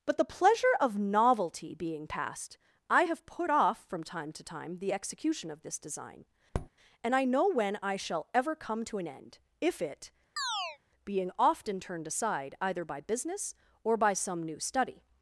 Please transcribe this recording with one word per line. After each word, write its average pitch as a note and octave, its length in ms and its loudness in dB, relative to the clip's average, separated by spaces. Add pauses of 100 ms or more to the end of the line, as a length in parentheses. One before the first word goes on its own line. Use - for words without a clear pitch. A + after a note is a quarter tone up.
But D4 120 0
the D#4+ 80 4
pleasure A4+ 540 6
of A3 180 2
novelty G#3 760 2
being D#3 320 -6
past, - 500 -6 (320)
I C4+ 140 6
have E4+ 240 0
put - 240 -4
off A3+ 380 2
from D#3+ 160 -6
time D#3 300 -8
to E3 100 -16
time D#3 340 -10
the G3 160 -2
execution B3 560 -4
of D3+ 120 -12
this - 160 -10
design, - 480 -12 (760)
and A#3 120 0
I C4+ 100 2
know C4+ 240 2
when G#3 340 0
I G3 140 -2
shall F3 380 -6
ever C#4 220 2
come A3+ 300 -6
to G#3 120 -8
an F3 100 -6
end C3+ 300 -16 (240)
if E4 180 0
it, - 320 -8 (920)
being F#3 320 -2
often A3 420 2
turned E3 280 -8
aside D#3 540 -2
either F3+ 240 -2
by D3 160 -8
business C#4+ 540 -4 (280)
or A3+ 140 4
by G#3 160 6
some F3+ 300 -2
new D#3 160 -6
study. - 440 -2 (180)